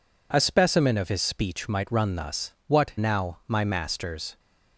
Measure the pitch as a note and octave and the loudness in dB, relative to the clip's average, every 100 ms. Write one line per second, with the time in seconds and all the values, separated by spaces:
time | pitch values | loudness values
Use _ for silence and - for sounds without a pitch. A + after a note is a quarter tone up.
0 | _ _ _ D3 - - F3+ - C#3 G#2+ | _ _ _ 2 4 4 4 4 4 2
1 | F#2 F#2+ - - G2+ - - G2 G2 A2+ | 0 -2 -4 -2 -4 -4 -4 -4 0 0
2 | G#2 F2 D2+ - - _ - D3 C#3+ - | 0 -2 -6 -8 -10 _ 2 2 2 -2
3 | A2 G#2 F2+ E2 - A2 G#2 F#2 D#2 - | 0 0 -2 -8 -4 0 0 -2 -4 -6
4 | F2+ D#2+ - - _ _ _ | -6 -8 -12 -14 _ _ _